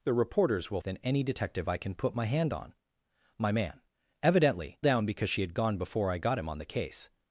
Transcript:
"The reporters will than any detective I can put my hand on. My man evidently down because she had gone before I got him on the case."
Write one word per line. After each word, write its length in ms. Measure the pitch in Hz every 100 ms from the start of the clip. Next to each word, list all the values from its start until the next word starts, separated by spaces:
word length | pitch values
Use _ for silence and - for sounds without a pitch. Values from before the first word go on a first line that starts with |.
"The 100 | -
reporters 580 | 120 113 - 170 98 -
will 100 | 95
than 160 | 95 95
any 180 | 127 139
detective 460 | 135 127 98 - 87
I 100 | 87
can 160 | 95
put 220 | 95 123 107
my 100 | 110
hand 260 | 147 160
on. 220 | 95 62 _ _ _ _ _ _ -
My 140 | 107
man 300 | 110 87 - _ _ _ _
evidently 580 | 151 180 147 90 71 -
down 240 | 147 123
because 240 | 107 101 104
she 140 | -
had 100 | 92
gone 240 | 85 110 98
before 340 | 87 110 98
I 80 | 90
got 200 | 110 127
him 100 | 80
on 100 | 76
the 60 |
case." 460 | 76 127 76 - - _ _